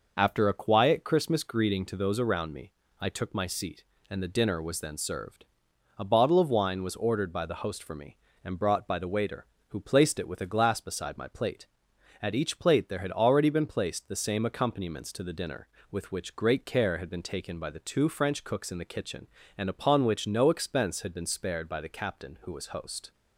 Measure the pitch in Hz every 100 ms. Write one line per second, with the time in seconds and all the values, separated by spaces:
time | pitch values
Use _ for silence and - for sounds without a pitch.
0 | _ - 101 - 104 - - 110 131 165
1 | - 156 - 160 - 113 110 95 92 95
2 | 98 107 117 90 80 71 - _ _ _
3 | 95 - 110 104 92 - 92 - _ _
4 | _ 98 90 117 113 85 82 82 78 78
5 | - 76 53 _ - _ _ _ _ -
6 | 98 113 135 180 160 113 95 95 92 -
7 | 113 107 95 85 82 87 107 - - 76
8 | 73 _ _ _ 95 90 104 101 - 90
9 | 90 104 101 - _ _ _ 104 - 135
10 | 151 - 90 90 92 107 113 107 - -
11 | 73 71 65 - 110 - - _ _ _
12 | _ - 107 110 160 - 180 139 - 92
13 | 92 - 117 143 151 151 151 - 90 -
14 | _ 95 - 107 113 - 123 104 90 73
15 | - - 90 82 85 69 - _ _ 101
16 | - 92 - - 110 104 - 127 104 82
17 | 90 87 - 95 - 85 80 78 - -
18 | 156 - 147 147 - 104 - 87 85 -
19 | - - - _ - - 95 - 139 143
20 | 120 104 107 107 143 170 - 139 107 -
21 | 95 87 85 - 98 82 80 80 76 -
22 | 101 - 67 76 - 76 - - - -
23 | - _ _